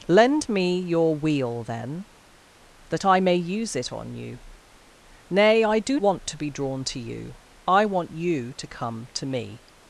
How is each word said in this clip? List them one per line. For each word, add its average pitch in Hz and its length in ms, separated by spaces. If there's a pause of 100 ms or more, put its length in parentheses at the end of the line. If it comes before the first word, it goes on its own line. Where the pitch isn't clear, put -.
Lend 247 420
me 180 300
your 165 360
wheel, 139 480
then, 120 420 (840)
that 165 160
I 190 140
may 185 160
use 185 400
it 123 160
on 113 220
you.'' 120 260 (920)
Nay, 214 340
I 214 160
do 269 200
want 196 280
to 151 100
be 151 120
drawn 135 360
to 127 160
you. 117 360 (300)
I 196 200
want 180 240
you 160 420
to - 140
come 117 480
to 139 120
me.' 113 360 (260)